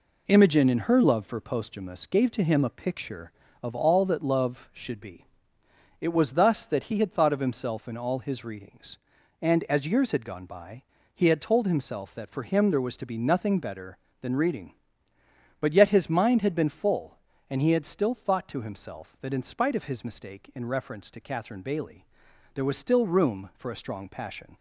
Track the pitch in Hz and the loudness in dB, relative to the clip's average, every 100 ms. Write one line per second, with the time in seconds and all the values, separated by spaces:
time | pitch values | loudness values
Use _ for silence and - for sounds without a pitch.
0 | _ _ - 202 196 151 131 120 104 254 | _ _ 6 8 8 6 4 2 4 4
1 | 180 113 104 117 - 120 104 - 95 90 | 6 2 -2 -8 -4 -6 -6 -12 -12 -12
2 | - 196 240 - 165 151 127 - 180 - | -2 0 0 0 2 2 0 -2 -8 -8
3 | - 92 82 _ _ _ 120 120 156 180 | -12 -12 -14 _ _ _ -10 0 4 4
4 | 190 175 135 135 127 123 - - - 110 | 2 0 2 2 0 -4 -20 -14 -10 -10
5 | 107 85 _ _ _ _ _ _ _ _ | -10 -16 _ _ _ _ _ _ _ _
6 | 165 170 143 139 208 214 - 143 - 208 | -2 0 2 4 4 2 -2 -4 -2 -2
7 | 208 - 151 139 135 - 123 113 - 113 | -2 2 0 2 -2 -4 -6 -6 -8 -8
8 | 120 131 139 127 117 104 98 _ - - | -6 -6 -4 -8 -8 -12 -14 _ -20 -20
9 | _ _ _ _ 165 170 - 143 143 233 | _ _ _ _ 0 2 2 -2 0 0
10 | 262 139 110 90 92 92 85 117 _ _ | 0 -2 -6 -12 -12 -14 -14 -18 _ _
11 | _ _ 170 156 - 233 202 156 - 110 | _ _ 2 2 2 2 2 0 -2 -8
12 | 95 - 107 - 120 196 208 147 123 - | -8 -12 -10 -10 0 2 4 2 -2 -8
13 | 117 113 123 180 208 190 120 95 92 - | -8 -2 2 2 2 -2 -2 -10 -14 -16
14 | _ _ 127 131 170 131 82 _ _ _ | _ _ -4 0 0 -2 -12 _ _ _
15 | _ _ _ _ _ _ 156 160 202 202 | _ _ _ _ _ _ 2 6 6 6
16 | - 165 220 247 196 170 151 - 202 131 | 2 2 2 2 0 0 -2 0 -2 -2
17 | 80 _ _ _ _ 135 151 165 - - | -6 _ _ _ _ 0 2 2 -2 -4
18 | 208 247 - 190 - 139 107 101 - 78 | -2 -2 -2 -2 -2 -10 -8 -10 -14 -14
19 | - _ 131 135 - - 196 151 - 127 | -18 _ -6 -6 -6 -2 -2 -2 -6 -8
20 | 117 - 104 98 - 131 120 131 - 110 | -8 -10 -12 -16 -16 -10 -4 -4 -4 -14
21 | - 117 - 127 - 101 95 151 90 - | -12 -18 -8 -8 -8 -12 -6 -6 -6 -14
22 | _ _ _ _ _ - 135 - - 247 | _ _ _ _ _ -4 -2 -2 2 2
23 | 214 180 147 98 95 _ 123 110 - 101 | 4 2 2 0 -12 _ -10 -10 -8 -10
24 | 98 - 117 - - - | -10 -10 -10 -12 -18 -20